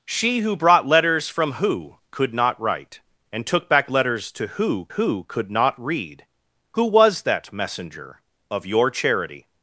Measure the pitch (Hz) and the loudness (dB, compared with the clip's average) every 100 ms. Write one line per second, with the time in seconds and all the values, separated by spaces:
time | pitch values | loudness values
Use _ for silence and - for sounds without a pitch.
0 | - - 233 247 214 185 165 175 131 160 | -8 -2 0 0 -2 2 6 6 8 4
1 | 165 160 - - 156 120 196 107 76 - | 6 0 -2 -2 -2 0 -2 -2 -6 -20
2 | _ - 131 117 123 - 110 80 69 - | _ -4 -2 2 0 0 -4 -4 -8 -20
3 | _ _ _ 110 - 175 - 143 135 131 | _ _ _ -10 -2 -2 4 2 4 0
4 | 127 113 - - 107 - 214 104 85 - | 0 -2 -6 -8 -8 -4 -2 -2 -4 -4
5 | 214 101 85 - 101 107 131 - 123 160 | -2 -2 -4 -6 -2 0 0 0 -6 -6
6 | 82 73 _ _ _ _ _ - 233 214 | -8 -14 _ _ _ _ _ -2 0 4
7 | 220 185 - 95 - 101 95 - 85 76 | 2 2 -4 -4 -6 -8 -8 -8 -12 -14
8 | 69 - _ _ _ 101 95 107 127 - | -18 -20 _ _ _ -10 0 2 2 0
9 | 139 107 82 73 _ _ | -2 -2 -4 -12 _ _